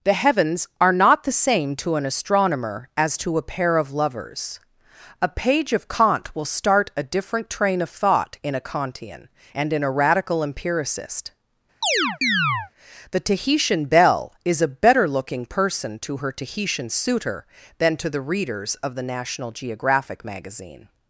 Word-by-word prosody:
The 200 - +4
heavens 180 - +2
are 185 +1 +6
not 195 +11 +6
the 270 - -1
same 200 - +2
to 165 +4 -3
an 150 -3 -1
astronomer 135 - 0
as 155 -2 +2
to 165 -3 -3
a 160 - -1
pair 170 -2 0
of 145 -3 -1
lovers; 145 -6 -4 0.6
a - - +3
page 270 +2 0
of 220 - -1
Kant 220 -2 +2
will 150 -3 -4
start 200 +3 +3
a 145 - -1
different 195 - -4
train 190 -4 0
of 165 - -7
thought 200 -2 +1
in 145 -1 -4
a 130 - -3
Kantian 140 -2 -8 0.3
and 150 +3 -2
in 150 -2 0
a 140 - +1
radical 155 +4 +2
empiricist; 150 +1 -4 1.8
the 185 - 0
Tahitian 210 - +1
belle 165 +4 +5
is 175 -2 +1
a 145 -5 0
better 235 - +6
looking 135 -2 -4
person 190 - -2
to 140 -1 -6
her 135 0 -4
Tahitian 135 - -5
suitor 240 - -1 0.3
than 165 -1 +3
to 165 0 -4
the 145 -1 -4
readers 135 - -3
of 140 -2 -5
the 130 -1 -7
National 125 -1 -6
Geographic 130 +3 -2
Magazine. 100 -5 -12
160 Hz, 155 wpm, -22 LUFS, 135-195 Hz, 1.8 s, are